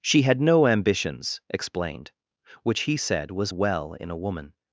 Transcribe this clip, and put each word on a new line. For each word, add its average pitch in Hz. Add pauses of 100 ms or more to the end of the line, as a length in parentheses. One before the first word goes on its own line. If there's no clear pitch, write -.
She 151
had 131
no 160
ambitions, 95
explained, 80 (500)
which 113
he 151
said 82
was 95
well 87
in 85
a 85
woman. 82 (180)